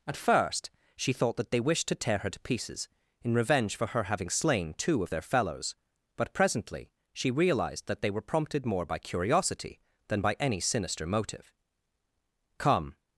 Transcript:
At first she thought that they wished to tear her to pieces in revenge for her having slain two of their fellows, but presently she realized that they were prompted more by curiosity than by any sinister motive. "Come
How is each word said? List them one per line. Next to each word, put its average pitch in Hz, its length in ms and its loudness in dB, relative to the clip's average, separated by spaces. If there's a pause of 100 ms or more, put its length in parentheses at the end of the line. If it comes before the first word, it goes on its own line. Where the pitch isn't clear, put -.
At 147 100 -6
first - 520 2 (260)
she - 180 0
thought 117 240 2
that - 140 -2
they 120 80 4
wished 143 280 2
to 175 80 0
tear 104 240 0
her 101 100 -2
to - 100 -8
pieces - 480 -4 (360)
in 120 100 2
revenge 117 420 4
for 113 120 -2
her 113 160 0
having 98 260 -2
slain 95 440 2
two 135 300 0
of 85 80 -2
their 80 120 -2
fellows, 87 540 -2 (420)
but - 160 -4
presently 113 580 0 (220)
she - 180 -2
realized 120 560 0
that 101 140 -4
they 104 100 0
were 104 100 -4
prompted 151 440 -2
more 95 200 0
by 78 140 -4
curiosity - 840 -2 (260)
than 104 140 0
by 107 200 0
any 113 200 0
sinister 85 460 -2
motive. - 460 -4 (1040)
"Come 90 400 0 (180)